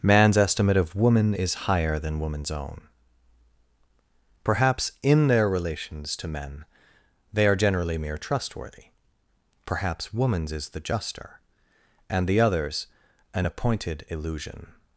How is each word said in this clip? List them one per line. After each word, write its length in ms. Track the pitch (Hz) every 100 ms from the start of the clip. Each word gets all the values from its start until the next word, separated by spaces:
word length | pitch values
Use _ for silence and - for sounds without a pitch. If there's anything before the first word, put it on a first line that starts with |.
Man's 360 | 101 104 107 104
estimate 400 | 101 - 101 95
of 180 | 85
woman 400 | 98 117 117 107
is 320 | 98 92 -
higher 340 | - 92 80 78
than 200 | 78 78
woman's 320 | 78 76 73
own. 320 | 76 71 76 - _ _ _ _ _ _ _ _ _ _ _ _ _ _ _
Perhaps 500 | - 107 131 127 - _
in 240 | 135 151 147
their 220 | 120 104
relations 680 | 92 85 76 - 76 73 -
to 100 | 85
men 380 | 76 69 71 - _ _ _ _ _ _
they 140 | 107 104
are 80 |
generally 420 | 98 104 92 85 82
mere 200 | 76 76
trustworthy 720 | - 139 - - 64 - _ _ _ _ _ _ _ _ -
perhaps 460 | 87 95 82 -
woman's 360 | 110 131 92 78
is 180 | 78 -
the 120 | 80
juster, 600 | - - - - - - _ _ _ _ _ _ _
and 180 | 92 90
the 140 | 101
others 460 | 113 87 73 - - _ _ _ _
an 100 | -
appointed 640 | 87 - 120 110 - 73 -
illusion. 600 | 80 80 78 - - 92 _ _